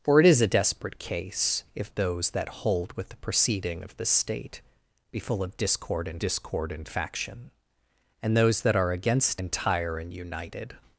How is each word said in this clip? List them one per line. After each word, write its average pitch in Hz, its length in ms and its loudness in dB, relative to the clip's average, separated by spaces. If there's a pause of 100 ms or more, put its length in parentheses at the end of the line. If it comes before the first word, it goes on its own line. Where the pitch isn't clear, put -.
For 147 160 8
it 160 60 10
is 156 160 10
a 113 60 6
desperate - 500 0
case, - 640 -4 (120)
if - 180 -8
those 90 380 -2
that - 180 -4
hold 90 440 -2
with - 160 -8
the - 80 -14
proceeding 87 680 0
of - 140 -16
the - 80 -4
state, - 560 -2 (500)
be 110 80 -4
full 98 240 -2
of 92 140 -6
discord 87 500 -2
and 85 160 -6
discord 85 520 -2
and 80 160 -8
faction, - 640 -8 (720)
and 110 140 2
those 113 260 4
that 110 140 2
are 90 160 2
against 113 500 0
entire 87 640 -2
and 85 160 -8
united. 87 600 -10 (220)